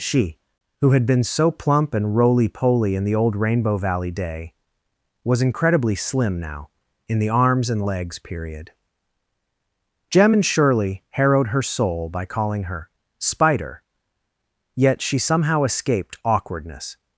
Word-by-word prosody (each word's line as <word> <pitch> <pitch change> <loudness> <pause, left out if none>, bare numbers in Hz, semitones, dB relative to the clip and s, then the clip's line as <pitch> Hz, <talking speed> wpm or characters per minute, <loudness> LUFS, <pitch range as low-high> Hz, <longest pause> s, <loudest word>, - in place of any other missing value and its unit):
She, 110 - -1 0.4
who 140 - +5
had 130 -3 +4
been 125 0 +3
so 155 +8 +1
plump 150 -2 0
and 105 0 -1
roly 120 -2 +4
poly 120 -6 +1
in 95 - -3
the 105 +1 -1
old 110 0 +1
Rainbow 110 0 0
Valley 90 -2 -3
day, 85 -2 -8 0.7
was 125 +1 +1
incredibly 130 -3 +1
slim 105 -2 -2
now, 75 -2 -11 0.4
in 115 0 -1
the 110 0 0
arms 125 +1 +2
and 105 -4 -2
legs 90 -4 -5
period. 80 -2 -12 1.4
Jem 205 +5 +6
and 210 -4 +4
Shirley 110 -13 +2
harrowed 135 -2 +3
her 135 +4 0
soul 85 -10 -2
by 90 +2 -6
calling 105 0 -4
her 85 -2 -9 0.3
"Spider." - - 0 0.9
Yet 130 0 +3
she 135 - -1
somehow 160 0 +1
escaped 120 -4 -2
awkwardness. 85 - -4
110 Hz, 140 wpm, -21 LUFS, 95-130 Hz, 1.4 s, Jem